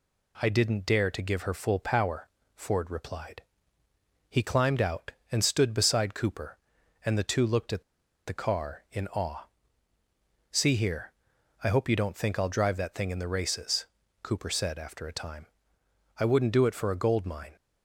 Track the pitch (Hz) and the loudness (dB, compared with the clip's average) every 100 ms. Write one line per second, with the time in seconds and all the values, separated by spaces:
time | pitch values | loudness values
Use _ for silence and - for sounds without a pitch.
0 | _ _ _ - 113 107 110 107 95 110 | _ _ _ -2 2 4 2 0 2 2
1 | 98 - 95 95 - 90 - 98 - 120 | 2 -2 -2 -2 -2 -2 0 0 2 0
2 | 98 78 - _ _ - - 98 87 85 | 0 -4 -12 _ _ -18 -2 -2 -2 -8
3 | - 80 80 - _ _ _ _ _ _ | -8 -12 -12 -16 _ _ _ _ _ _
4 | _ _ _ 131 - 131 127 131 98 98 | _ _ _ -2 2 2 2 2 0 -2
5 | - - _ 117 - - 131 110 101 117 | -10 -18 _ 0 0 4 2 4 2 2
6 | 104 - 107 - 76 - _ _ _ _ | -2 0 -2 -2 -14 -16 _ _ _ _
7 | - 107 101 - 117 117 - 104 _ _ | 0 0 2 2 2 2 0 -8 _ _
8 | _ _ - - - 92 73 71 _ - | _ _ -10 -4 -2 -2 -4 -12 _ -6
9 | 98 104 85 73 - _ _ _ _ _ | -4 -2 -4 -6 -16 _ _ _ _ _
10 | _ _ _ _ _ - 147 120 107 78 | _ _ _ _ _ 0 2 2 0 -2
11 | - _ _ _ _ _ 110 123 - 110 | -10 _ _ _ _ _ 2 2 2 0
12 | 101 - 110 98 95 95 101 95 87 - | 0 -2 -2 0 0 2 2 0 -4 -4
13 | 95 90 87 95 90 - - - - _ | -4 -2 -2 -2 -2 -4 -4 -4 -4 _
14 | _ _ - 107 87 - 92 80 78 - | _ _ -4 -4 -2 -2 -2 -4 -10 -10
15 | 78 - 85 76 78 _ _ _ _ _ | -10 -8 -10 -12 -16 _ _ _ _ _
16 | _ - 113 135 120 123 123 - 104 92 | _ -2 2 4 4 4 4 2 -2 2
17 | 113 113 92 76 73 - _ _ | 2 2 -2 -8 -12 -20 _ _